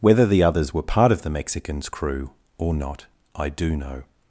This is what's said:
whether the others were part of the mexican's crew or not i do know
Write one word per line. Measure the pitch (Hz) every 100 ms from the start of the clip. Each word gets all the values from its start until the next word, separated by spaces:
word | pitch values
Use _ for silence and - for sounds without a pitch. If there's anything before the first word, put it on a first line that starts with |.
whether | 107 110
the | 113 98
others | 85 82 73
were | 80
part | - 107 120
of | 95
the | 78
mexican's | 73 - 82 - 73 -
crew | - 76 67 69 _ _ -
or | 82
not | 78 67 - - _ _
i | - 73
do | 69 82
know | 76 67 65 - _ _